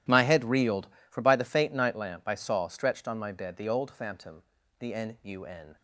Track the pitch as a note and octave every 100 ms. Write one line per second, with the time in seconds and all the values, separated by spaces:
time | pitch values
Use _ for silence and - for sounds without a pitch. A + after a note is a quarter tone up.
0 | - B2+ B2+ D#3 A#2 C3 A#2+ G2 - -
1 | _ - B2 C3 B2 D3+ D3+ C3+ B2 G#2+
2 | G2+ E2+ - G#2 - G#2 F2 - C3+ -
3 | - A2+ G#2 F#2+ F#2 F2+ G#2+ A#2+ C#3 -
4 | A2 F#2 - D#2+ _ _ _ _ A#2+ A2
5 | A2 A2+ G2 F#2+ F2+ F2 D2+ D2+